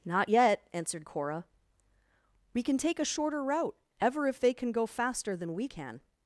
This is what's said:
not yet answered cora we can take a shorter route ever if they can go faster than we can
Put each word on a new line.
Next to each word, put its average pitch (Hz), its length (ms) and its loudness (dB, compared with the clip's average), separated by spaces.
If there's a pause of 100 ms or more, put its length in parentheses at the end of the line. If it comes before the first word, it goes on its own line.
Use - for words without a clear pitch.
not 185 260 0
yet 220 440 4
answered 165 340 -6
cora 151 420 -6 (1080)
we 240 80 0
can 269 160 2
take 330 220 0
a 302 40 2
shorter 302 380 -2
route 277 340 -2 (240)
ever 269 280 2
if 262 120 -4
they 247 140 4
can 247 180 -4
go 226 140 0
faster 240 500 -4
than 170 180 -6
we 233 140 -4
can 135 340 -10 (240)